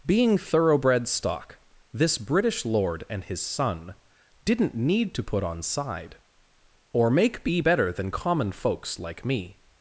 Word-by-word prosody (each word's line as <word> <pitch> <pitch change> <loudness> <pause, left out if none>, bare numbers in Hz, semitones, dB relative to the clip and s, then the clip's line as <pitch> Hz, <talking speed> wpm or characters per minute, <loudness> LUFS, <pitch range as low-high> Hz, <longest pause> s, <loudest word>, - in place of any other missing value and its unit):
Being 215 +1 +4
thoroughbred 140 -8 +3
stock, 125 - -3 0.3
this 160 +1 +2
British 190 - +1
lord 100 -8 -1
and 100 -4 -7
his - - -4
son 85 +3 -3 0.5
didn't 220 - +2
need 185 - +1
to - - -4
put 100 -1 -2
on 85 -2 -6
side, 140 - -4 0.8
or 115 -1 +4
make 225 - +3
be 175 - +1
better 165 - +3
than 95 +1 -6
common 150 - -1
folks - - -3
like - - -10
me. 100 -7 -4
130 Hz, 145 wpm, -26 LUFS, -, 0.8 s, Being